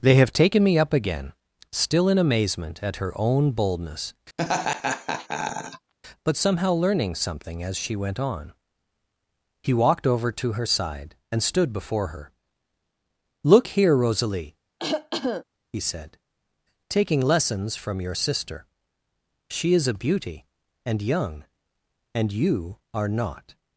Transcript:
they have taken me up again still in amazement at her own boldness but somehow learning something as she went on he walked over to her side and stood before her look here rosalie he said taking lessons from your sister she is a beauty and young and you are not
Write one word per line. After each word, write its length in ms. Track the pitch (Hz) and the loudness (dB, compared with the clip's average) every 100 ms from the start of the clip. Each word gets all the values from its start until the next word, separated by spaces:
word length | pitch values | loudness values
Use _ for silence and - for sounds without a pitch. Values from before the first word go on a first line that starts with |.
they 140 | 127 | 8
have 180 | 131 127 | 8 6
taken 300 | - 165 214 | 6 4 6
me 140 | 196 165 | 6 4
up 140 | 156 | 4
again 400 | 143 101 76 69 - _ _ - | 2 0 -4 -8 -14 _ _ -10
still 380 | - - 160 185 | -4 0 2 4
in 80 | 196 | 4
amazement 680 | 165 117 101 - 80 85 | 4 4 2 -2 -6 -6
at 140 | 104 - | -6 -4
her 160 | 95 | -6
own 360 | - 110 135 147 | 0 2 4 2
boldness 640 | 113 101 87 85 82 - - - - 170 175 175 - 131 - - - - 73 - - - - _ _ - - | 2 0 0 -4 -8 -12 -12 -16 -6 -2 -2 -2 -4 -4 -6 -6 -8 -8 -6 -6 -8 -12 -16 _ _ -20 -6
but 140 | - 143 | -2 0
somehow 360 | 196 180 190 | 0 2 0
learning 420 | 170 180 202 101 | 0 2 0 -2
something 480 | 85 - 78 - 85 | -2 -6 -6 -10 -8
as 140 | 90 92 | -6 -6
she 180 | - | -6
went 240 | 107 98 98 | -4 -4 -2
on 360 | 135 87 73 _ _ _ _ _ _ _ _ _ _ _ | -4 -6 -10 _ _ _ _ _ _ _ _ _ _ _
he 140 | - | 0
walked 320 | 120 120 170 135 | 2 2 2 0
over 260 | 123 117 | 0 -2
to 200 | - 123 | -2 -4
her 120 | 107 | -4
side 500 | 117 - 82 73 76 _ _ | -2 -2 -2 -8 -14 _ _
and 120 | 113 | -2
stood 280 | - 185 160 | 0 0 0
before 380 | 104 - 110 90 | -2 -4 -4 -4
her 240 | 76 71 _ _ _ _ _ _ _ _ _ _ _ | -8 -14 _ _ _ _ _ _ _ _ _ _ _
look 240 | 143 214 - | 6 6 6
here 280 | - 196 135 | 2 4 4
rosalie 600 | 120 110 113 98 76 _ _ _ - 302 - 330 247 190 - _ _ | 4 0 -2 -4 -8 _ _ _ -4 -4 -4 -6 -4 -6 -10 _ _
he 100 | 107 | -6
said 400 | - 82 78 _ _ _ _ _ _ _ _ | -6 -8 -14 _ _ _ _ _ _ _ _
taking 320 | 170 202 147 | -2 2 2
lessons 540 | 131 165 - 101 104 | 2 2 0 -2 -4
from 280 | - - 95 | -6 -6 -6
your 120 | 90 | -4
sister 520 | 95 - 139 - 78 - _ _ _ _ _ _ _ _ | -4 -4 -4 -8 -14 -16 _ _ _ _ _ _ _ _
she 240 | - 170 | -4 2
is 140 | 180 131 | 2 2
a 60 | |
beauty 520 | 104 123 190 - 78 _ _ _ _ | -2 -2 -2 -4 -14 _ _ _ _
and 180 | - 110 | -4 -2
young 440 | 104 175 101 76 - _ _ _ _ _ _ | 0 -2 -2 -8 -16 _ _ _ _ _ _
and 180 | 117 110 | -2 -2
you 480 | 101 175 117 85 104 _ 110 | 0 0 0 -4 -14 _ -4
are 120 | 104 | -2
not 460 | 110 104 69 _ _ _ | -2 -4 -8 _ _ _